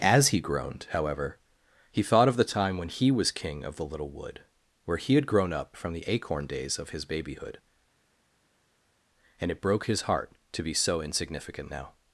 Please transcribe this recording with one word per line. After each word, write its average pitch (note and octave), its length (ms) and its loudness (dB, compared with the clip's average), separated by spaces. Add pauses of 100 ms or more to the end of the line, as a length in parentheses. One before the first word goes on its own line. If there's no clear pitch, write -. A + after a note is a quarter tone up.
As B2 280 8
he - 100 2
groaned, C2+ 520 -4
however, D2 460 -2 (540)
he A2 100 0
thought A#2 260 8
of C3 80 4
the A#2+ 80 4
time F#2+ 360 0
when E2+ 100 -6
he B2+ 220 2
was A2 200 2
king D2 320 -6
of D2+ 120 -8
the D#2+ 100 -6
little D2 240 -8
wood, - 320 -12 (440)
where E2+ 120 0
he - 160 2
had C#3+ 140 4
grown F#2+ 260 4
up - 220 -6
from E2+ 180 -6
the E2 140 -6
acorn D#2+ 400 -2
days C2+ 320 -4
of E2 100 -10
his D#2 160 -8
babyhood, - 540 -8 (1800)
and F2 100 -2
it E2 120 -6
broke G2+ 240 2
his G#2+ 160 0
heart - 300 0 (200)
to - 100 -4
be D#2+ 120 -4
so E2+ 260 0
insignificant D2+ 720 -6
now. C#2 240 -10 (180)